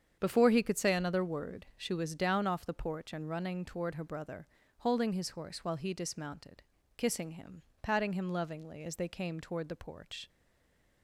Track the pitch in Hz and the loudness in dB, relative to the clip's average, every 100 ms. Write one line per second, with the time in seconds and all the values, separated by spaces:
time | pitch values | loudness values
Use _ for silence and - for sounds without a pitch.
0 | _ _ 190 233 240 226 - 190 208 180 | _ _ 4 8 10 8 6 4 4 4
1 | 180 185 185 151 - - - - - 175 | 4 2 0 -2 -6 -10 -14 -12 -4 0
2 | 160 160 185 196 202 175 - 165 165 156 | 0 2 4 4 4 0 -4 -4 -4 -4
3 | - 156 156 165 185 180 175 175 170 160 | -6 -6 -4 -2 -2 -4 -4 -2 -2 -2
4 | 156 156 151 - 160 _ _ _ 240 240 | -6 -6 -8 -10 -14 _ _ _ 2 2
5 | 226 185 175 - 160 - 175 160 190 175 | 2 0 -2 -6 -10 -6 -4 -2 -2 -4
6 | 170 - 151 - - - _ _ _ - | -4 -4 -8 -8 -16 -20 _ _ _ -2
7 | 240 - 160 165 - 185 - _ - 214 | 0 0 -6 -10 -14 -16 -20 _ 0 2
8 | 208 190 185 175 165 156 160 151 160 160 | 2 0 0 0 -2 -6 -10 -10 -8 -4
9 | 175 - 180 160 - 170 160 165 - 85 | -4 -2 -4 -4 -4 -4 -4 -8 -10 -14
10 | - - - _ _ _ _ _ _ _ | -12 -12 -12 _ _ _ _ _ _ _